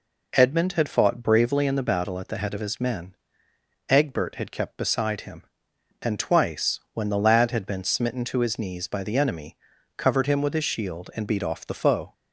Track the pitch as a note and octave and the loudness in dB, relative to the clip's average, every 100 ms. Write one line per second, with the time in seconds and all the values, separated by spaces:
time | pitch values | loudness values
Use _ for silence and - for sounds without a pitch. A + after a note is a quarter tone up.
0 | _ _ _ - B2+ D#3+ F3+ E3+ D3+ - | _ _ _ 4 4 4 0 0 0 4
1 | G2+ - A2+ A2 A#2+ C#3+ C#3+ C#3 B2+ F#2 | 2 2 4 4 4 2 0 0 0 0
2 | F#2+ F#2 F#2+ G2 G2+ G2+ G#2 - B2+ G2 | -2 -6 -6 -4 -4 -4 -6 -4 -4 -4
3 | F2+ _ _ _ _ _ _ _ - C#3+ | -8 _ _ _ _ _ _ _ 2 2
4 | D#3 A2+ F#2 - G2 - G2 - - - | 4 -2 -4 -4 -8 -4 -6 -4 -4 -2
5 | A2 G#2 - F2+ _ _ _ _ _ _ | -2 -4 -10 -16 _ _ _ _ _ _
6 | A#2+ G#2 - F3 F#2+ D#2 - - _ - | -4 -4 2 2 2 -2 -6 -6 _ -4
7 | G#2 G2+ G#2+ A2+ A#2+ A#2+ G2 F#2+ F#2 - | -2 2 4 6 4 0 -4 -4 -4 -2
8 | A#2+ B2 A#2+ B2+ A#2+ - G2 F2+ - G2 | -2 -2 -4 -2 -2 -2 -6 -6 -6 -4
9 | G2 A#2+ C#3+ E2 D2+ _ _ _ _ - | -2 0 0 -2 -10 _ _ _ _ 0
10 | C3+ B2 C3+ C#3+ C#3+ D#3 D3+ - G2 E2+ | 2 2 2 0 0 -2 -4 -4 -4 -6
11 | F2+ - G#2+ G2+ F2+ E2 - - D3 G#2 | -8 -6 -2 0 0 -4 -6 0 0 0
12 | E2 _ _ | -4 _ _